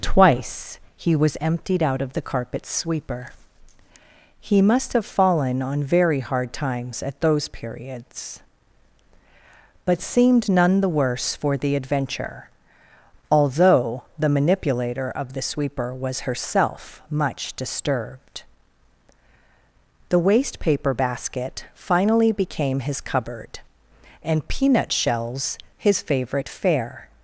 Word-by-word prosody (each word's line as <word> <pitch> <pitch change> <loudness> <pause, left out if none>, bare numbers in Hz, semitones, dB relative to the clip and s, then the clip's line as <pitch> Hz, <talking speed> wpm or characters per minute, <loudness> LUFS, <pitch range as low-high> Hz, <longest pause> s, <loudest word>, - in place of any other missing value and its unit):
Twice 165 - +3 0.2
he 165 - +1
was 155 -1 +2
emptied 165 +3 -1
out 135 -3 0
of 135 -1 -5
the 165 - -3
carpet 125 -4 -5
sweeper 155 -7 -4 1.1
(he 205 -2 +3
must 225 +7 +3
have 235 -4 +2
fallen 155 -10 +2
on 140 +2 -2
very 165 0 +3
hard 125 0 -3
times 125 -4 -5
at 135 0 -7
those 155 -3 +2
periods), 120 +2 -11 1.4
but 180 -1 +1
seemed 245 +2 +4
none 185 0 +5
the 195 - +2
worse 135 -6 0
for 140 -2 -1
the 140 +1 -1
adventure, 135 0 -4 0.8
although 145 -4 +4
the 150 0 +1
manipulator 135 -5 0
of 135 -1 -7
the 135 - -6
sweeper 135 -2 -3
was 130 +1 -5
herself 125 -2 -2
much 150 -4 -3
disturbed. 65 +1 -5 1.7
The 180 - +5
waste 215 +10 +2
paper 140 -4 +1
basket 125 +1 -4
finally 220 +6 +3
became 155 -10 -2
his 135 +1 -4
cupboard, - - -5 0.6
and 155 -2 -1
peanut 270 -3 +2
shells 120 +4 -1 0.2
his 205 -3 +2
favorite 135 0 -2
fare. 145 - -2
145 Hz, 115 wpm, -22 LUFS, 130-175 Hz, 1.7 s, none